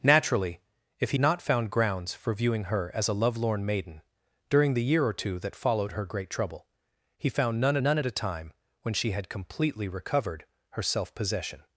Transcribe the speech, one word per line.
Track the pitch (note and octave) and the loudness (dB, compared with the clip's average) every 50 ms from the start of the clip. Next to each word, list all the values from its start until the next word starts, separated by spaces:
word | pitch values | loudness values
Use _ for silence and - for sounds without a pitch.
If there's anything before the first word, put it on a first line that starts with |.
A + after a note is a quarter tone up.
| - | 6
Naturally, | C#3 D3 D#3 C#3+ - C3 G#2 F#2+ F2 E2+ - _ _ _ _ _ _ _ _ | 6 6 6 6 2 0 0 0 -2 -4 -8 _ _ _ _ _ _ _ _
if | - - | -2 0
he | - | 2
not | B2+ C3+ D3+ F3 E3+ | 2 2 2 2 0
found | - - C3+ A#2+ A#2 G#2 | 0 2 2 2 2 0
grounds | - A#2 A2+ G#2 G2 F#2 F2+ - - | 2 2 2 2 0 -2 -4 -8 -12
for | - - A#2 G#2+ | -6 -4 -4 -2
viewing | G2 A#2+ A#2+ A2+ A2 G2 | 2 2 2 2 0 -2
her | F2 G#2+ G2+ F2 E2+ - | 0 -2 -2 -2 -2 -2
as | - G#2+ | -2 0
a | - G#2 | 0 0
lovelorn | G2+ A2+ B2 A2+ A2+ A#2 A2+ G#2+ G#2 G2+ | 2 2 0 2 0 0 0 0 0 0
maiden | G2+ G#2 G2+ F2+ F2+ D#2+ D2+ _ _ _ _ _ _ _ _ _ _ | 0 -2 -2 -2 -6 -14 -16 _ _ _ _ _ _ _ _ _ _
during | - C#3+ D3 C#3+ C3 | 4 4 4 4 2
the | A#2+ A#2+ | 2 2
year | B2+ D#3 E3 D3 | 2 2 2 2
or | A2+ G2+ | 0 0
two | - - G#2 F#2 F2+ | -2 -4 -4 -4 -2
that | F#2+ G2 - | -4 -6 -8
followed | - - C3 A2+ G#2+ G2+ G#2 - | -2 0 0 2 2 0 -2 -4
her | G#2+ G2+ | -6 -6
great | F2+ - G2+ F#2+ - | -4 -4 -6 -6 -4
trouble, | - - G#2+ F2 E2 D2+ _ _ _ _ _ _ _ _ _ _ _ | -4 -4 -4 -4 -4 -12 _ _ _ _ _ _ _ _ _ _ _
he | _ - C#3+ | _ -4 -2
found | - - C3 A#2 A2+ A2+ | 0 2 0 2 2 2
none | B2+ C3+ D3 C#3+ | 2 2 2 2
none | B2+ C#3+ D3+ D#3 | 2 2 2 2
at | C#3 | 0
a | B2+ | -2
time | - - - G2 F2 D#2+ E2 D#2 - _ _ _ _ _ | -4 -2 -4 -4 -4 -6 -10 -14 -16 _ _ _ _ _
when | _ A#2 G#2+ | _ -4 -2
she | - - A#2 | -2 -2 -2
had | G2 G2+ G2 _ | -2 -2 -4 _
completely | - G2 F#2 _ - - D#3 D#3 - G#2 G#2 F#2+ | -8 -10 -8 _ -4 -2 -2 -2 0 -2 -6 -4
recovered | F2 F#2 - - - C#3+ A#2 G2 E2 D#2+ - _ _ _ _ _ | -4 -8 -6 0 -2 0 0 -2 -8 -8 -14 _ _ _ _ _
her | - - | -8 -6
self | G2+ - - A2 F#2 - _ | -4 -2 -2 -2 -4 -4 _
possession. | - G#2+ F#2+ G#2+ F#2 - - - C2+ - _ _ | -6 -4 -2 -2 -4 -4 -8 -12 -14 -20 _ _